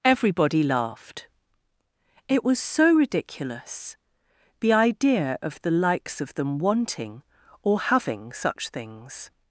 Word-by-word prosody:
Everybody 185 - +3
laughed. 130 - -3 1.0
It 265 -2 +2
was 255 +1 +2
so 315 +5 +4
ridiculous. 305 -5 -2 0.6
The 225 -1 +3
idea 225 - +3
of 155 -2 -8
the 170 - -2
likes 180 +1 0
of 145 -2 -7
THEM 140 -1 -3
wanting 175 - -2 0.4
or 205 0 +2
having 120 - -1
such - - -4
things! 115 -1 -13
180 Hz, 115 wpm, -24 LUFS, -, 1.0 s, so